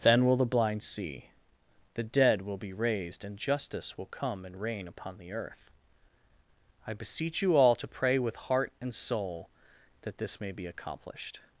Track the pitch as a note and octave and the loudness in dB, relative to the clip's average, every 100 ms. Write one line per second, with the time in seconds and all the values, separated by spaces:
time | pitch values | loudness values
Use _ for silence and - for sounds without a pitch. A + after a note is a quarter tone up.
0 | A#2 A#2+ B2+ B2+ A#2+ A#2+ A2 G#2+ - - | 8 8 6 4 4 4 2 0 0 0
1 | F2 C2+ - _ _ _ _ _ _ - | -2 -8 -16 _ _ _ _ _ _ -8
2 | A2+ C#3 C3 G#2+ G2 G2 G2+ F#2 A#2 G#2 | 0 4 6 4 -2 -6 -8 -2 0 0
3 | E2+ - G2+ G2+ - C#3+ - F#2+ - - | -4 -8 -10 -6 -2 -2 -2 -6 -8 -10
4 | G2 - C3+ G2 F#2 F#2 A2 G#2+ F2+ - | -12 -6 -6 -4 -10 -6 -6 -4 -8 -10
5 | F#2+ F2+ F2 A2 G2 - - _ _ _ | -12 -12 -8 -8 -8 -14 -20 _ _ _
6 | _ _ _ _ _ _ _ _ - A2 | _ _ _ _ _ _ _ _ -12 -8
7 | - - D#3+ - F#3+ D#3 B2+ A#2 B2 - | -4 -2 -2 0 4 8 8 6 -2 -2
8 | C3 C3+ B2 - - C3 C3+ _ B2+ - | 2 2 0 -4 -2 0 0 _ -8 -6
9 | - A2+ F#2+ E2+ - _ - - _ _ | -2 -2 -2 -6 -12 _ -20 -20 _ _
10 | G#2+ - G#2 - G2+ F#2 F2+ - - C#2+ | -10 -6 -6 -4 -6 -6 -10 -8 -10 -10
11 | - - - - - _ | -12 -12 -14 -14 -20 _